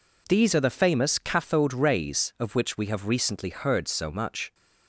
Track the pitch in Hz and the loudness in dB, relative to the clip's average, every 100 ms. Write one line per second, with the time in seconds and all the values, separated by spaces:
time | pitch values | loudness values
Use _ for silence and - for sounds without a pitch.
0 | _ _ - 202 226 160 131 - 185 139 | _ _ 0 4 4 4 0 2 2 2
1 | 139 - - 175 - 156 147 127 147 107 | 0 -2 -2 -4 0 2 2 2 2 2
2 | 73 69 - _ 113 127 113 - 104 107 | 0 -4 -6 _ -2 0 -2 -4 -4 -4
3 | 104 120 - 101 92 - 143 110 80 - | -2 0 -2 -4 -6 -4 -2 -2 -2 -6
4 | 78 90 113 - - _ _ _ | -4 -4 -6 -6 -10 _ _ _